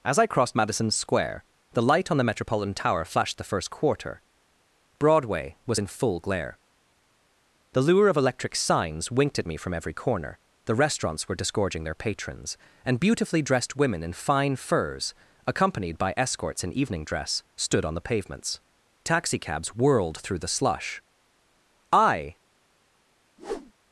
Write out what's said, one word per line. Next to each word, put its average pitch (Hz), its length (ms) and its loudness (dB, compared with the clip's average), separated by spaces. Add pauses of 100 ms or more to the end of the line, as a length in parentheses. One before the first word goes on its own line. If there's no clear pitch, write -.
As 135 140 2
I 226 80 6
crossed 131 320 2
Madison 110 360 2
Square 82 540 0 (280)
the 120 100 2
light 156 280 2
on 156 60 4
the 131 60 4
Metropolitan 104 500 -2
Tower 92 320 0
flashed - 320 -2
the - 60 -12
first - 260 -4
quarter. - 540 -2 (760)
Broadway 117 580 2 (120)
was 113 120 2
in 104 100 0
full 95 340 0
glare. 85 380 -4 (1120)
The 131 80 4
lure 185 260 6
of 170 100 4
electric - 380 0
signs 85 560 0
winked 135 260 2
at 78 100 -2
me 80 100 -4
from 90 160 -6
every 82 200 -4
corner. 85 460 -4 (280)
The 113 100 2
restaurants 113 500 0
were 95 80 -4
disgorging 92 480 -2
their 78 140 -6
patrons, - 600 -8 (280)
and 123 160 2
beautifully 190 420 2
dressed 127 320 0
women 117 300 0
in 87 80 -6
fine 139 420 0
furs, 82 580 -2 (320)
accompanied 107 540 -2
by 95 180 0
escorts 87 460 -4
in 90 80 -4
evening 101 320 -2
dress, 78 400 -4 (120)
stood - 280 0
on 80 120 -4
the 87 60 -4
pavements. - 600 -6 (420)
Taxicabs 85 680 -2
whirled 113 500 2
through 90 200 -4
the 85 120 -6
slush. - 500 -2 (920)
I 120 440 4 (1600)